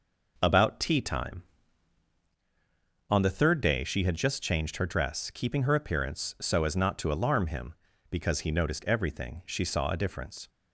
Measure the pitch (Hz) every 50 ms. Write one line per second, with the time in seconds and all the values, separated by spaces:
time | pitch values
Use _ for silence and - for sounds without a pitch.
0 | _ _ _ _ _ _ _ - - 87 92 92 107 - - - - - 165 135
1 | - - - 64 62 - - 90 - _ _ _ _ _ _ _ _ _ _ _
2 | _ _ _ _ _ _ _ _ _ _ _ _ _ _ _ _ _ _ _ _
3 | _ _ 104 101 95 95 - - 147 160 170 147 107 82 69 62 65 - - 101
4 | 90 92 82 - - 135 - - - - 92 80 78 76 - - 98 80 - 92
5 | 71 65 - - - - - - - 123 - 143 131 139 147 147 147 - 82 71
6 | 67 65 - - - - - _ - - - 85 78 78 76 92 95 95 - -
7 | - 78 73 78 110 139 147 120 92 76 76 64 62 62 - _ _ _ _ _
8 | _ _ - 85 - 87 80 - - 80 78 85 82 73 76 - - - 113 110
9 | 101 76 - - 64 60 71 82 - - - - 90 - - 76 69 71 90 85
10 | 98 90 - - 65 - - - - _ _ _ _ _